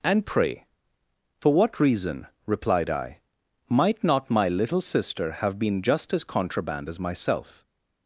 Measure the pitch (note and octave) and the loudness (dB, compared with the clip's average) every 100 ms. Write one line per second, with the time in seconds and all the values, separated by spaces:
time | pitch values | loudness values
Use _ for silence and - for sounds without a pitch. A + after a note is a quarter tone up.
0 | D#3 G#3 G#3 - D#2+ A#1+ _ _ _ _ | 2 0 2 0 0 -2 _ _ _ _
1 | _ _ _ _ D3+ D3+ A3+ - D3 A2 | _ _ _ _ 2 4 2 4 2 2
2 | F2+ C2+ - _ - G#2 A2+ F2+ D#2+ D2 | -2 -6 -12 _ -4 -2 2 0 0 -4
3 | B1 - _ _ _ _ _ B2 F3+ A3 | -6 -14 _ _ _ _ _ 2 2 0
4 | F3 C3+ - A2+ F#2 F2+ A2+ F3+ - B2+ | 0 0 2 0 2 0 0 -2 0 -2
5 | - - E2 D#2+ G#2 G2 A2 G2 G2+ D#3 | -2 -4 -6 -2 -4 -2 -2 0 0 0
6 | - F3 - A#2 F#2 - D#2+ D2 C#2+ F2 | -2 -4 -2 -2 -2 -4 -4 -6 -6 -6
7 | F2+ F2 - A2 - - _ _ _ _ | -6 -2 -2 -2 -6 -20 _ _ _ _